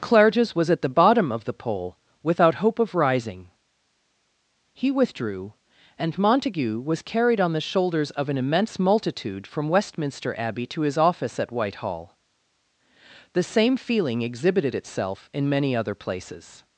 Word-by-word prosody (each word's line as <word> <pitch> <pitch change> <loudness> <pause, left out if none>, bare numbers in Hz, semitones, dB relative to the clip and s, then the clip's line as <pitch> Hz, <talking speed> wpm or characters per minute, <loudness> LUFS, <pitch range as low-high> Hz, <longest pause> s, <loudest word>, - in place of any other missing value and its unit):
Clarges 220 -1 +5
was 170 +1 +2
at 165 - +2
the 150 - -1
bottom 210 - +6
of 115 -2 -6
the - - -5
poll 90 -6 -6 0.3
without 165 +1 +4
hope 220 +3 0
of 225 -5 0
rising. 115 - 0 1.2
He 265 +2 -1
withdrew; 105 - -2 0.5
and 165 0 -3
Montague 195 - +1
was 160 +6 -3
carried 230 -1 +1
on 175 -2 +2
the 155 -1 -2
shoulders 165 -4 0
of 145 0 -4
an 140 - -1
immense 165 - 0
multitude 170 - 0
from 150 +5 -5
Westminster 165 -5 -1
Abbey 115 +1 -4
to 150 +4 -6
his 145 -1 -1
office 170 +3 +2
at - - -3
Whitehall. 100 -7 -6 1.2
The 180 - +2
same 230 +8 +3
feeling 200 - -1
exhibited 125 +6 0
itself 95 -2 -6
in 140 0 -1
many 140 -2 +1
other 105 -3 -2
places. 90 -2 -10
155 Hz, 150 wpm, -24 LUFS, 120-195 Hz, 1.2 s, bottom